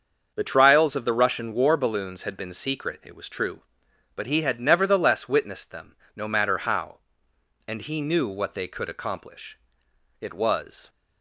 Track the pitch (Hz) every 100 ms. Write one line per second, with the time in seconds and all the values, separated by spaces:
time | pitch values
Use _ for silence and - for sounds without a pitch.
0 | _ _ _ - 104 135 135 147 156 135
1 | 120 117 123 - 117 110 135 156 127 107
2 | 95 92 107 98 92 90 135 135 - 78
3 | - 87 - - 104 90 _ _ _ _
4 | _ - 107 156 151 117 123 170 190 196
5 | 151 110 - 143 - 92 - 82 85 _
6 | _ - 107 107 104 95 - 101 82 -
7 | _ _ _ _ _ _ - 113 120 156
8 | 147 170 117 98 98 - 92 - 104 -
9 | 113 92 - - - - _ _ _ _
10 | _ _ 107 80 110 87 78 - - _
11 | _ _